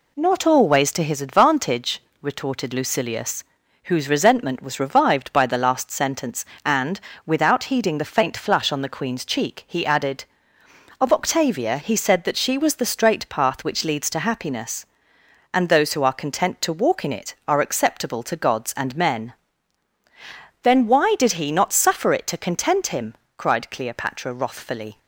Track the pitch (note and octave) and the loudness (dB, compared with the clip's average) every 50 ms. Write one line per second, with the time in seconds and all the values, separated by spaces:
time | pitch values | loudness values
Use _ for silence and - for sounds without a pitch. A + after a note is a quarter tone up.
0 | _ _ _ C#4+ D#4 F4+ G4 - - E4 D#4 C#4+ A3 D3+ D3 C#3 C#3+ C#3+ - - | _ _ _ 0 2 2 2 4 4 4 6 6 6 6 6 4 4 2 0 -2
1 | E3 D3 D#3 C#3 C#3+ C3+ - F#3 A#3 D4 D#4+ C#4 - - B2 A#2+ A#2+ - - - | -2 -2 -2 -4 -6 0 4 6 6 6 6 2 0 -2 -2 -2 -2 -6 -8 -8
2 | _ _ _ _ - C#3+ - - - C3+ C3+ - - B2 B2+ B2+ C3 - - C#3+ | _ _ _ _ -8 -8 -6 -4 -6 -6 -4 -4 -6 -4 -4 -4 -4 -2 -4 -4
3 | B2+ A#2+ A2+ A2+ A#2 - - - - _ _ _ _ _ _ _ _ - F3+ D#3+ | -4 -4 -4 -6 -6 -8 -8 -10 -14 _ _ _ _ _ _ _ _ 0 0 0
4 | C#3 C#3 C#3+ D3 - A3 B3+ A#3+ - C3+ C3 - - C3+ - - C3+ C3+ - C4+ | 2 2 0 6 6 4 4 4 0 -4 -6 -6 -8 -12 -6 -4 -6 2 2 4
5 | D#4 B3+ D#3 C3+ - - - C#3+ C3 B2 B2+ B2 B2+ B2+ B2+ - - _ - - | 4 4 2 0 -2 0 2 2 2 2 0 0 2 0 0 0 -6 _ -4 -4
6 | C#3 C3 C3+ - - A#2+ - - - - - - _ D3 C#3+ C3+ B2+ D3 G3 - | -2 -2 -2 -6 -8 -8 -8 -10 -12 -12 -18 -6 _ 0 0 0 0 -2 -6 -8
7 | - - - - _ - D#3+ D3 D#3 D#3+ A#3 B3+ - - C4+ B3 G#3+ F#3 D#3 D3 | -10 -18 -20 -16 _ -2 0 2 4 4 4 2 0 -2 -2 0 0 0 -2 -2
8 | D#3 - - - - - - - - - G3 D#3 - - D3+ C3+ C3+ C3+ - - | -4 -2 0 0 0 0 -4 -8 0 0 0 2 2 -2 -2 -2 -4 -6 -6 -6
9 | D3 B2+ B2 B2+ - - - C#4+ A3 F3+ _ - - _ - E3+ - - D3 D3 | -6 -6 -6 -6 -6 -4 -4 -2 -2 -4 _ -12 -18 _ -6 -4 0 0 0 0
10 | C#3+ C#3 C3+ - - _ _ _ _ _ _ _ _ _ - - _ _ - _ | 0 -2 -6 -6 -14 _ _ _ _ _ _ _ _ _ -20 -20 _ _ -2 _
11 | C4 B3 D#4+ - - - - E4 D#4 C4+ F#3+ C3+ A#2 A2 A#2+ D3 - - A3+ G3 | 2 2 2 0 2 0 0 2 2 2 0 0 -2 -2 -2 -4 -2 -2 -2 0
12 | - - F#3+ F3+ - F#3+ - - - - C4 C#4 D#4 D#4 - - A#3+ - - - | 4 2 2 2 2 -4 -4 -2 -2 -2 0 0 0 0 0 0 -4 -4 -2 2
13 | A3+ A3 G#3+ - - _ - - C#3 C3 C3 - - D#3 - - - D#3+ D3+ D3 | 2 2 2 2 -6 _ -2 0 0 0 0 -2 -8 -6 -4 -4 -4 -2 -4 -4
14 | - - - D#3+ D3+ A3 A3+ - - D#3 B2+ A2+ A2+ - - - - _ _ _ | -4 -4 -4 -2 -4 -4 -4 -4 -6 -6 -6 -6 -8 -8 -10 -10 -12 _ _ _
15 | _ _ _ _ _ _ _ _ _ _ - F3+ F3+ E3+ F3 D#3 D3+ - - D#3 | _ _ _ _ _ _ _ _ _ _ -2 -2 2 4 4 4 4 2 0 0
16 | C#3 C3 - - - D3 - - F3+ F#3 - _ - - D#3+ D#3+ A3+ D#4+ F#4 - | 0 0 0 -2 -8 -8 -2 -2 -2 -2 -2 _ -6 -6 -2 0 2 2 2 0
17 | - D3 A#2+ F#2+ - - - _ _ - D3+ C#3+ C#3+ - - - - F3 - - | -2 -6 -6 -6 -8 -14 -16 _ _ 0 2 2 2 0 0 0 0 0 0 -2
18 | - C#3+ B2+ A#2 A#2 - F3 D#3+ - C#3 A2+ A2 - - - - C3+ C3 B2 D#3 | -8 -6 -6 -8 -6 -6 -8 0 0 0 0 0 -4 -8 -6 -4 -6 -4 -2 0
19 | F3 D#3+ B2+ A2 A2 A#2+ - _ _ _ _ _ _ _ _ _ _ _ _ _ | 0 0 0 -2 -8 -10 -14 _ _ _ _ _ _ _ _ _ _ _ _ _
20 | _ _ _ - - - - - - - _ _ - A#3+ B3+ C4 B3 G#3 B3 C#4 | _ _ _ -20 -20 -18 -18 -20 -20 -20 _ _ 2 4 4 6 6 6 4 4
21 | E4 A4 A4 - C4+ A#3 - E3 D3+ C#3+ D3+ F3 G3 - - - - F#4 F#4+ - | 4 2 2 4 2 2 2 0 -4 0 2 0 0 2 0 2 2 2 0 2
22 | - G3+ D3 - - - - - - F3+ F3 - - D#4 F#4 G4 F4+ - - C3 | 0 0 0 0 -2 -8 -10 -6 -4 -4 -4 -2 0 2 0 0 0 -2 -6 -6
23 | A2+ A2 - _ _ _ _ - - D#3+ B2 A#2 - _ - - C3 A#2+ A#2 - | -6 -6 -12 _ _ _ _ -4 0 0 0 0 -2 _ -10 -8 -8 -8 -8 -6
24 | - A2+ - - - C3+ B2 B2 C3 A#2+ - - - - B2+ A2+ G#2+ A2 G#2 _ | -8 -8 -8 -6 -8 -8 -6 -4 -6 -6 -6 -12 -10 -10 -10 -10 -10 -14 -16 _
25 | _ | _